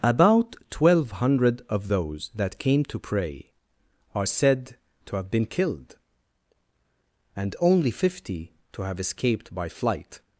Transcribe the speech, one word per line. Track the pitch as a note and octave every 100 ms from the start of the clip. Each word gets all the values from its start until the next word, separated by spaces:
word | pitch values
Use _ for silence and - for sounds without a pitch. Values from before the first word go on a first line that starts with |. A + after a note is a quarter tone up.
About | A#2+ A#2+ F#3+ A3+ A#3 - _
twelve | - D#3+ F3 B2+
hundred | F#2+ B2+ C#3 B2 A#2+ -
of | G#2+ G2+
those | G2 D#2 D2+ -
that | G#2 F#2+ -
came | C#3 C#3 C#3+
to | A2+
pray | - G#2 E2+ C#2+ - _ _ _ _ _ _
are | G#2 G2
said | - C#3 C3 B2+ - _ _ -
to | G2
have | F#2+
been | A2+ A2
killed, | - F#3 E2 C2 - _ _ _ _ _ _ _ _ _ _ _ _ _
and | - G2 -
only | F3 F#3 C3+
fifty | - F3+ - - F2 E2+ _ _
to | -
have | F#2+ F#2
escaped | F#2 - B2 G#2+ -
by | - E2+
flight. | - A#2+ F2+ - - _